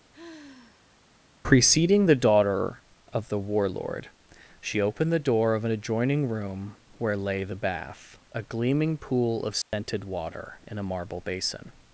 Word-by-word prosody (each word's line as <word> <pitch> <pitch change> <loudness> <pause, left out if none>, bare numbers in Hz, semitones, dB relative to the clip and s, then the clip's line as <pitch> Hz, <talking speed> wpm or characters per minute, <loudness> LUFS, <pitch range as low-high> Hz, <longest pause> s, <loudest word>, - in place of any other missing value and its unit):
Preceding 170 +9 +7
the 155 - +8
daughter 105 -5 +3 0.3
of 115 -3 -4
The 105 - -2
Warlord 100 -1 -3 0.5
she 105 - -2
opened 135 +12 0
the 165 - +3
door 115 -6 +2
of 110 0 -2
an 115 - -1
adjoining 120 +6 0
room 100 -2 -7 0.2
where 110 -2 -1
lay 100 -1 -3
the 95 +1 -8
bath 95 - -7 0.2
a - - -5
gleaming 145 +7 -1
pool 120 -5 -1
of 105 - -5
scented 105 -1 -4
water 90 -4 -8 0.2
in 105 - -8
a - - -6
marble 90 -2 -7
basin. 90 0 -5
110 Hz, 140 wpm, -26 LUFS, 100-125 Hz, 0.5 s, the